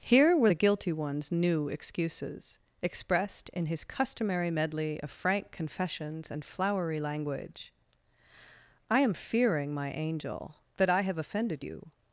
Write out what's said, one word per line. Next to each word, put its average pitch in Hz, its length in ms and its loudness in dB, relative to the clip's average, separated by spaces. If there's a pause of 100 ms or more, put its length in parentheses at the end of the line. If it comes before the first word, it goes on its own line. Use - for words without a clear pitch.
Here 302 320 8
were 233 160 6
the 196 80 6
guilty 202 380 2
one's 151 400 -2
new 170 380 2
excuses, - 880 -6 (220)
expressed - 680 -2
in 170 160 -4
his 160 180 -4
customary 185 640 -2
medley 156 500 -2
of - 100 -8
frank 196 400 -2
confessions 160 800 -6
and 147 140 -8
flowery 180 560 -2
language: 147 720 -6 (1200)
"I 240 100 4
am 240 140 4
fearing, 160 600 2
my 143 160 -4
angel, 156 680 -6 (200)
that 185 140 4
I 185 120 4
have 185 160 -2
offended 196 460 -4
you. 80 300 -10 (200)